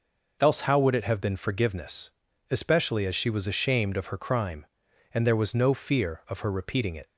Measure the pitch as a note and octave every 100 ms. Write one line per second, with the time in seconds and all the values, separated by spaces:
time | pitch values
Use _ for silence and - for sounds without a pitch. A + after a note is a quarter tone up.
0 | _ _ _ _ D3 D3 - C#3+ C3+ B2
1 | G2 A2 G#2 F#2+ - G2+ A#2 F#2+ C#2 -
2 | - _ _ _ _ B2+ - D#3+ - A2
3 | G2 F#2 A#2+ G#2+ G2 F#2+ - B2+ G2+ G2
4 | - G2 - B2+ G2 D#2 - _ _ _
5 | _ A#2 A#2 A2+ G#2+ A#2+ B2+ C3+ - C3+
6 | F2+ D#2+ - F#2+ G#2+ F#2+ - C3+ G#2 D#2
7 | -